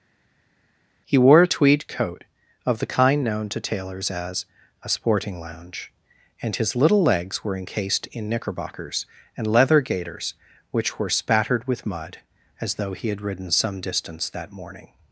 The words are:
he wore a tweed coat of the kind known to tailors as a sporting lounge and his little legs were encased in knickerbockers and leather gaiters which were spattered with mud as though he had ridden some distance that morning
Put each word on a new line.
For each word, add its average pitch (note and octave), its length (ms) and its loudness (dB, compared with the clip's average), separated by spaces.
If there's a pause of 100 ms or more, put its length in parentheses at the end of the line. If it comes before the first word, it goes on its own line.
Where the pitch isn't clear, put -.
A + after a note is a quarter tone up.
(1040)
he C#3 140 4
wore C#3 240 10
a F3+ 40 6
tweed C#3+ 400 2
coat F2+ 380 -4 (400)
of A#2 140 0
the - 80 -4
kind C3+ 380 4
known G#2+ 260 -2
to A2+ 100 -6
tailors F#2+ 500 -6
as F2+ 360 -6 (380)
a A#2 60 -10
sporting G2+ 500 0
lounge E2 520 -12 (500)
and A2 140 -2
his A2+ 220 -2
little F#3 260 4
legs F#2+ 400 0
were G2 140 -2
encased F#2+ 500 -6
in G#2+ 220 -6
knickerbockers F2+ 760 -6 (300)
and A2 100 -6
leather B2+ 360 6
gaiters F2+ 540 -6 (360)
which - 280 -2
were G2+ 100 -2
spattered A#2 580 0
with B2+ 180 -4
mud F2 340 -6 (420)
as G#2+ 140 -4
though G2 180 -4
he A2 160 -4
had G2+ 120 -4
ridden F#2+ 300 -6
some G2 300 -2
distance E2+ 480 -6
that F2 240 -10
morning F2+ 400 -14 (180)